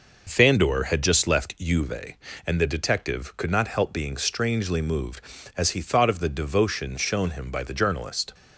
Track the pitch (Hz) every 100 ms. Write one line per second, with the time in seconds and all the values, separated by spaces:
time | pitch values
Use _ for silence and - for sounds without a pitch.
0 | _ - - - 127 127 76 67 65 78
1 | 71 85 - 73 - - 82 85 67 55
2 | - - - - - 85 82 80 - 104
3 | - 64 65 - 82 101 113 - 92 82
4 | 73 71 - - 117 117 92 82 78 78
5 | 62 62 - - - - 87 95 80 120
6 | 120 90 82 71 73 90 107 - 67 65
7 | - 104 92 71 64 65 65 67 107 71
8 | 58 - - - -